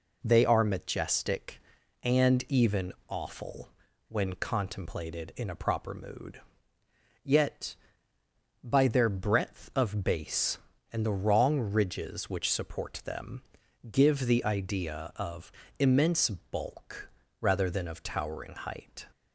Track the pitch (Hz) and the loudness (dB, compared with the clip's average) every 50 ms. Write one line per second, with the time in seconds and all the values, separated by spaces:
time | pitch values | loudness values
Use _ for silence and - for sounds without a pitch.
0 | _ _ _ _ - 107 117 117 120 - 117 110 110 104 98 92 - - - 92 | _ _ _ _ 0 4 6 6 6 6 4 4 4 2 0 -2 -4 -4 -4 -4
1 | 82 - - - - - 92 - _ - - - _ _ _ _ _ _ _ _ | -2 -2 -2 -2 -2 -2 -4 -4 _ -16 -18 -18 _ _ _ _ _ _ _ _
2 | - 123 123 127 131 127 131 127 - - 143 127 120 107 101 98 92 92 - _ | 0 2 4 6 6 6 4 4 2 2 2 4 4 4 2 0 -2 -4 -10 _
3 | _ _ - 87 78 - - - - - - - - - _ _ _ _ _ _ | _ _ -6 -6 -6 -8 -10 -10 -10 -10 -10 -12 -14 -16 _ _ _ _ _ _
4 | _ _ 113 107 98 95 90 - - - 120 104 98 92 - - 90 - - 95 | _ _ -2 -2 -2 -2 -2 -6 -4 -2 -2 -2 -2 -2 -6 -8 -8 -8 -6 -6
5 | 85 82 80 85 80 80 - - 120 98 85 - - - 87 80 - 98 98 95 | -6 -6 -6 -8 -8 -8 -8 -6 -6 -6 -6 -2 -2 0 0 0 -4 -8 -10 -10
6 | - - - - - 92 - - - _ _ _ _ _ _ _ _ _ _ _ | -10 -12 -12 -10 -12 -12 -14 -14 -20 _ _ _ _ _ _ _ _ _ _ _
7 | _ _ _ _ _ 143 135 151 143 - - _ - - - _ _ _ _ _ | _ _ _ _ _ 2 4 4 4 2 -4 _ -12 -12 -12 _ _ _ _ _
8 | _ _ _ _ _ _ _ _ _ _ _ _ - 120 127 135 135 127 113 127 | _ _ _ _ _ _ _ _ _ _ _ _ -4 2 4 4 4 4 4 4
9 | 120 110 98 92 90 104 104 123 180 - - - - - - 135 123 98 101 104 | 2 4 0 0 2 2 2 2 2 -2 -8 -20 -20 -4 0 0 0 2 0 -2
10 | 92 104 90 80 78 - - - - - - - _ _ _ _ _ _ - 113 | 0 0 0 0 -2 -6 -4 -4 -2 -2 -4 -8 _ _ _ _ _ _ -4 -2
11 | 110 110 101 98 95 107 101 107 123 143 151 143 117 101 98 110 104 92 - 95 | -2 0 -2 0 2 4 4 4 4 4 2 0 0 2 2 2 2 2 -2 -6
12 | 82 - 90 - - - 92 87 - - - - - - - - 92 - - - | -8 -8 -8 -10 -6 -6 -6 -4 -2 -2 -2 -2 -4 -6 -6 -8 -8 -8 -10 -10
13 | - - - - - - 107 123 _ _ - _ _ _ _ _ - 117 101 131 | -8 -6 -8 -6 -6 -8 -10 -12 _ _ -20 _ _ _ _ _ -18 -2 4 6
14 | 139 151 147 135 131 120 120 117 - 107 107 101 92 92 101 95 90 78 78 78 | 6 6 6 2 2 2 2 2 2 0 -2 -2 -2 -2 -2 -2 -2 -4 -6 -8
15 | 78 80 - - 101 87 85 87 - - - - - - _ _ 139 131 127 135 | -10 -10 -8 -6 -6 -6 -6 -10 -14 -16 -20 -20 -20 -20 _ _ 4 4 6 4
16 | 151 170 170 - - - 104 - _ _ - 82 73 - - - _ _ - - | 4 2 2 0 0 -2 -4 -6 _ _ -4 -4 -4 -4 -10 -14 _ _ -14 -14
17 | - - - _ _ _ _ _ - 101 95 92 95 90 85 98 87 82 80 - | -14 -16 -20 _ _ _ _ _ 0 0 2 2 0 0 0 -4 -4 -4 -8 -10
18 | _ - - - 76 78 78 73 - - - - - - - - - - _ - | _ -6 -4 -4 -4 -4 -6 -8 -10 -12 -12 -10 -10 -10 -10 -10 -14 -16 _ -18
19 | - - _ _ _ _ | -18 -18 _ _ _ _